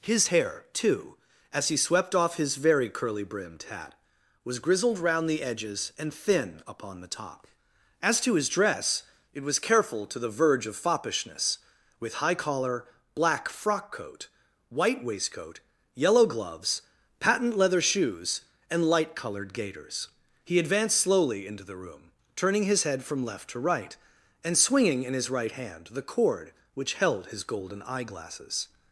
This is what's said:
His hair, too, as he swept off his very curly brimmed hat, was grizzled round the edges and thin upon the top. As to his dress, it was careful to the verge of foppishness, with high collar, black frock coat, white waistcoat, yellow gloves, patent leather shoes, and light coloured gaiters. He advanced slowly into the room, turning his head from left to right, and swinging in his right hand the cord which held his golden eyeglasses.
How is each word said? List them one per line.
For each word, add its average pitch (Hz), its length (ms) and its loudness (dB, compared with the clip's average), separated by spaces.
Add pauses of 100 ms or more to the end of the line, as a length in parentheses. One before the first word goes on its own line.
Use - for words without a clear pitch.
His 220 260 2
hair, 143 440 0
too, 127 420 0 (380)
as 139 140 -2
he 151 100 0
swept 180 380 2
off 170 220 2
his 147 180 -2
very 135 340 2
curly 104 340 -4
brimmed 90 460 -10
hat, 82 240 -12 (500)
was 123 140 -6
grizzled 190 400 2
round 165 320 0
the 156 140 0
edges 110 520 -6
and 151 160 -6
thin 127 540 0
upon 98 360 -14
the 90 60 -16
top. - 400 -12 (540)
As 220 200 2
to 240 140 2
his 143 120 2
dress, 170 560 0 (300)
it 143 100 -10
was 143 160 0
careful 127 480 2
to - 100 -10
the 120 120 -4
verge 123 380 4
of 107 100 -8
foppishness, - 800 -2 (420)
with 113 160 -8
high 165 200 2
collar, 131 500 -2 (280)
black 160 360 2
frock - 420 -2
coat, - 380 -12 (400)
white 135 340 0
waistcoat, 92 560 -6 (360)
yellow 214 300 6
gloves, 92 560 -4 (360)
patent 240 400 2
leather 185 240 6
shoes, 101 600 0 (280)
and 165 200 2
light 160 260 4
coloured 101 360 -6
gaiters. 101 580 -8 (360)
He 175 140 4
advanced 208 400 2
slowly 131 480 2
into 101 160 -10
the 95 120 -10
room, 85 360 -14 (240)
turning 196 280 2
his 196 200 2
head 135 200 -2
from 135 220 -4
left 101 240 -10
to 123 100 -8
right, 135 360 -2 (480)
and 170 120 -2
swinging 190 460 4
in 131 140 -4
his 123 160 -2
right 120 220 -2
hand 90 380 -12
the 131 120 -8
cord 117 480 0 (240)
which 135 180 -4
held 123 340 0
his 101 140 -10
golden 101 400 -8
eyeglasses. 104 840 -8 (240)